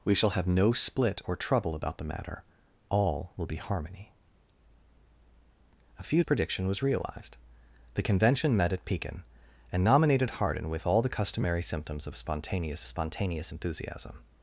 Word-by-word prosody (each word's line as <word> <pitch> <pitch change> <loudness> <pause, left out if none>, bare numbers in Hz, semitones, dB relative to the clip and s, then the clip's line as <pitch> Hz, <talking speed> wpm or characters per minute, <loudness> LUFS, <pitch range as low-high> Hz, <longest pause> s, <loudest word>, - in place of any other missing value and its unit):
We 100 - +4
shall 105 +2 +4
have 90 -1 -2
no 95 +5 +5
split 120 -3 +3
or 90 - -2
trouble 80 -2 0
about 75 - -5
the - - -8
matter; - - -8 0.5
all 90 -5 0
will 85 - -4
be 80 - -6
harmony." 95 +2 -7 1.8
A - - -12
few 170 +3 +3
prediction 145 - 0
was 100 +1 -1
realized. 135 0 -2 0.6
The - - +1
convention 120 - +4
met 90 -3 +3
at 90 - -5
Pekin, - - -5 0.5
and 90 - +1
nominated 135 0 +5
Hardin 80 - -2
with 80 0 -5
all 110 - +5
the 130 - -1
customary 90 -6 0
symptoms 75 -3 -3
of - - -9
spontaneous 75 +1 -3
spontaneous 80 0 -4
enthusiasm. - - -5
95 Hz, 150 wpm, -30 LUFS, 85-110 Hz, 1.8 s, no